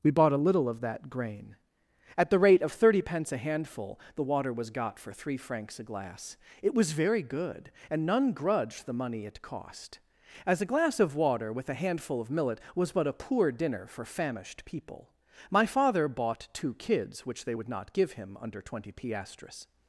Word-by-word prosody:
We 150 - +7
bought 155 -1 +7
a - - +4
little 165 -1 +4
of 115 0 -4
that 120 +2 -6
grain 110 -5 -8 0.6
at 175 - +4
the 195 - +6
rate 190 -2 +10
of 155 - -1
thirty 225 -4 +7
pence 165 -5 -4
a 135 - -2
handful; 150 -8 -5 0.2
the 150 - -1
water 140 -2 0
was 120 -1 -5
got 110 -2 -5
for 100 - -13
three 140 +6 -6
francs 120 -4 -8
a - - -9
glass; 100 -3 -10 0.3
it 405 - +3
was 220 -9 +3
very 200 +9 +2
good, 170 +2 -6 0.2
and 155 +1 -1
none 240 +7 +3
grudged 155 - -1
the 130 - -5
money 120 -4 -5
it 105 - -16
cost. - - -12 0.5
As 180 0 +4
a 205 - 0
glass 290 +3 +2
of 175 -9 +4
water, 120 -8 +1
with 130 +4 -7
a 140 - -2
handful 165 -5 -3
of 115 +3 -7
millet, 140 -8 -1 0.2
was 180 -1 0
but 175 -6 +2
a 140 - -1
poor 240 - +1
dinner 165 +7 -3
for - - -11
famished - - -6
people, - - -13 0.4
my 205 +3 +7
father 255 - +3
bought 115 -3 -4
two - - -4
kids, - - -2
which - - -7
they 120 - -4
would 115 0 -6
not 125 - -8
give 190 -2 +2
him 100 +1 -13
under 110 -3 -10
twenty 105 0 -11
piastres. 110 -6 -9
140 Hz, 200 wpm, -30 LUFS, 115-180 Hz, 0.6 s, rate